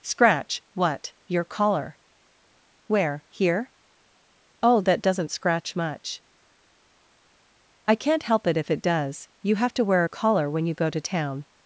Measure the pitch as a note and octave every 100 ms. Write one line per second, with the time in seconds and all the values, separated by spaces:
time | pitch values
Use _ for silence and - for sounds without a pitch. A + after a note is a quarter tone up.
0 | - - A#3 D3+ - - _ F#3 F3 C#3+
1 | - _ _ F3 E3+ - G#3 F3 C#3 -
2 | _ _ _ _ _ _ _ _ - G#3
3 | D#3+ C#3+ _ - F#3 F3 B3 _ _ _
4 | _ _ _ _ _ _ A#3 A#3+ F#3+ F3+
5 | F#3+ F#3+ D#3+ - F3+ E3 - F3 E3 C#3+
6 | - - _ _ _ _ _ _ _ _
7 | _ _ _ _ _ _ _ _ - A3
8 | C#4+ D#4+ - A3 F3+ D#3+ - D#3 F3 E3+
9 | C#3 D3 - _ G3 G#3 A#3+ - G3+ F#3
10 | E3+ - A3 G3+ D3 D#3 E3 D#3+ D#3+ D#3
11 | - F3 C#3+ C3+ - _